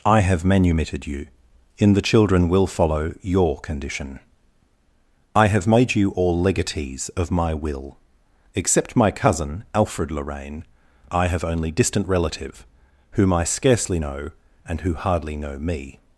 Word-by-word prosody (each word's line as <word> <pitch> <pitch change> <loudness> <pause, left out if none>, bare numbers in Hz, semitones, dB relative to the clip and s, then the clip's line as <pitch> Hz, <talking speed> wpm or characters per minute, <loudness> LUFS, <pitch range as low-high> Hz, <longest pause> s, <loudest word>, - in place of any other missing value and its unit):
I 110 +1 +6
have 90 -3 +1
manumitted 90 -5 +2
you, 70 +1 -9 0.5
in 105 -1 +6
the 100 - +3
children 95 -7 +4
will 95 +2 +4
follow 80 -3 -1
your 90 -3 +1
condition. 70 -2 -8 1.2
I 110 +1 +7
have 110 +2 0
made 120 +2 +5
you 100 -2 +2
all 90 -1 0
legatees 75 -7 -2
of 90 -2 -3
my 85 -3 -1
will. 70 -3 -8 0.6
Except - - +2
my - - +5
cousin, 80 +5 -1
Alfred 105 -7 0
Lorraine, 70 0 -9 0.5
I 90 0 +1
have 90 -1 -3
only 80 -1 -3
distant 100 +2 0
relative, 90 -4 -3 0.5
whom 95 -2 +3
I 85 -1 +2
scarcely 100 -1 +2
know 70 -1 -7 0.4
and 80 - -6
who 90 +1 -2
hardly 85 -5 -3
know 75 -2 -9
me." 70 -4 -7
85 Hz, 145 wpm, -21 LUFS, 75-95 Hz, 1.2 s, I